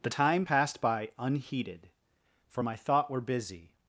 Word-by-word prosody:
The 120 - -1
time 145 +9 +3
passed 145 -4 +2
by 115 -2 0
unheeded; 125 - -4 0.6
for 125 - -5
my 115 -2 -2
thought 145 +5 +2
were 130 -1 -2
busy. 105 -9 -6
125 Hz, 155 wpm, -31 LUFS, 115-145 Hz, 0.6 s, time